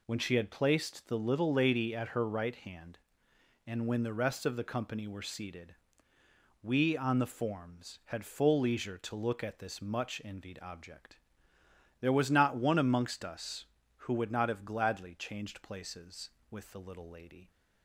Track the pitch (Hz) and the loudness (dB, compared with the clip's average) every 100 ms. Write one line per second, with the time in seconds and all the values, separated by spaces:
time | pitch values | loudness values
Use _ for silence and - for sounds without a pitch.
0 | - 113 - 123 104 - 139 151 - - | -2 -2 4 2 2 2 4 4 2 -12
1 | - 113 110 143 165 135 131 120 113 117 | -4 -2 2 2 4 4 4 4 0 -4
2 | 117 120 113 110 113 123 101 87 85 87 | -4 0 0 0 -2 -4 -14 -14 -16 -20
3 | _ _ _ _ _ _ - 117 117 120 | _ _ _ _ _ _ -6 -2 0 2
4 | 117 107 127 - 147 123 117 123 107 107 | 0 2 2 2 -2 -2 -4 -4 -4 -6
5 | 104 101 - - 101 87 85 87 _ _ | -6 -8 -8 -8 -10 -10 -18 -20 _ _
6 | _ _ _ _ _ _ 107 131 160 151 | _ _ _ _ _ _ 0 4 4 2
7 | 131 127 120 - 113 98 87 87 - - | 2 4 2 -2 -4 -4 -12 -16 -16 -18
8 | - 113 - - 147 151 123 117 104 92 | -8 -8 -8 2 4 6 2 0 -4 -8
9 | - 107 113 120 107 - 95 - 101 113 | -10 -4 -2 -2 -6 -8 -14 -10 -4 -2
10 | 123 - 104 95 92 90 90 87 85 78 | -2 -6 -10 -12 -12 -14 -12 -14 -16 -20
11 | - - _ _ _ _ _ _ _ _ | -20 -20 _ _ _ _ _ _ _ _
12 | 127 135 131 143 143 139 131 165 131 123 | 2 4 6 6 6 6 4 6 6 4
13 | 120 - 92 82 - - - _ _ _ | 2 -4 -10 -10 -10 -10 -14 _ _ _
14 | - 120 110 120 117 104 98 107 113 98 | -4 -2 0 2 2 0 -4 2 2 2
15 | 92 85 - 104 104 - - 98 92 90 | -8 -12 -10 -8 -8 -12 -12 -10 -10 -14
16 | 85 - - _ _ 107 - 98 92 90 | -16 -14 -16 _ _ -14 -12 -14 -12 -12
17 | 85 85 85 87 92 _ _ _ | -14 -16 -16 -20 -20 _ _ _